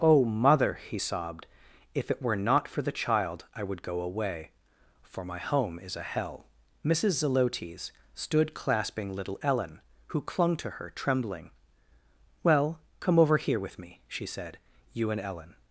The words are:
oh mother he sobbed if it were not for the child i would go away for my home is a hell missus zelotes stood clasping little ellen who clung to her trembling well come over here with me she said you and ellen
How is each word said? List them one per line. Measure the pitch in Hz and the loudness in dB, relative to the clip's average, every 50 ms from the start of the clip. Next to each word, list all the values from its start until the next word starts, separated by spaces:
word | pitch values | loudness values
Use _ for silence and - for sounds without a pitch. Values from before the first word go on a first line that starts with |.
| 160 | 8
oh | 160 156 143 123 | 8 8 8 6
mother | 117 110 107 120 139 151 131 127 101 90 - | 4 2 4 6 6 6 6 4 0 0 -4
he | - - - | -8 -8 -6
sobbed | 98 - - 101 90 85 85 82 82 - - - _ - - - - - _ _ | -6 -4 -4 -4 -4 -4 -6 -10 -12 -16 -20 -20 _ -20 -20 -20 -20 -20 _ _
if | 143 - - | -6 -2 -2
it | 135 - | -4 -2
were | 135 120 107 | 0 -2 0
not | 101 98 110 131 147 - - | 0 2 2 2 2 0 -2
for | - 151 | -6 -4
the | 131 143 | -4 -4
child | - - - - 113 107 98 85 85 85 - _ _ | -4 -4 -2 0 0 0 0 -2 -6 -10 -12 _ _
i | 113 104 | -8 -6
would | 95 98 87 - | -6 -6 -6 -6
go | 95 87 87 | -4 -4 -4
away | 87 90 92 107 107 98 87 82 78 - _ _ _ _ _ _ _ _ _ _ - | -4 -4 -4 -2 -4 -4 -4 -6 -10 -14 _ _ _ _ _ _ _ _ _ _ -20
for | - - 95 90 | -12 -10 -10 -8
my | 90 87 87 | -8 -8 -8
home | - - 143 143 120 92 85 | -4 0 0 0 0 0 -4
is | 85 98 95 - | -10 -10 -10 -10
a | 85 80 | -10 -10
hell | - - 117 98 82 73 - - _ _ _ _ _ _ _ - | -4 -4 -4 -4 -4 -8 -12 -16 _ _ _ _ _ _ _ -2
missus | 147 165 - - 208 165 - | 0 0 2 2 0 0 0
zelotes | 151 143 131 131 127 120 - - 95 85 85 - - - _ _ _ _ - | 0 0 2 2 2 2 0 -4 -10 -10 -10 -12 -14 -14 _ _ _ _ -14
stood | - - - 156 156 156 151 - | -14 -8 0 2 2 2 0 -4
clasping | - - 143 123 107 104 - - 113 101 98 95 | -6 -2 0 0 0 0 -2 -4 -6 -6 -4 -6
little | 95 95 - 98 - - | -6 -6 -6 -6 -2 0
ellen | 143 135 123 113 80 76 78 _ _ - _ - | 0 0 0 -2 -6 -10 -18 _ _ -20 _ -16
who | - - 151 | -6 -6 -6
clung | - - - - 175 170 170 | -6 -4 0 0 2 2 2
to | 160 - 101 | -2 -4 -8
her | - - 90 87 | -8 -8 -12 -12
trembling | _ - - 143 131 131 120 104 92 80 80 - - _ _ _ _ _ _ _ - _ _ _ _ _ - _ _ _ - | _ -4 0 0 0 0 0 -2 -6 -8 -10 -16 -20 _ _ _ _ _ _ _ -20 _ _ _ _ _ -20 _ _ _ 4
well | 175 156 143 143 151 165 - _ _ _ _ | 4 6 6 4 0 -2 -8 _ _ _ _
come | - - 170 | 0 4 6
over | 165 160 147 156 147 | 8 8 8 6 2
here | - - 127 104 | 4 0 0 0
with | 95 92 - - | 0 -4 -8 -12
me | 87 87 85 _ _ | -14 -14 -16 _ _
she | _ - - 110 | _ -10 -8 -8
said | 92 - 98 87 85 82 - _ _ _ - _ _ - | -6 -6 -8 -8 -10 -12 -16 _ _ _ -20 _ _ -4
you | 117 113 107 | -2 0 0
and | 110 107 | 0 -2
ellen | 95 101 92 85 78 85 - _ _ _ | -4 -6 -8 -8 -10 -14 -20 _ _ _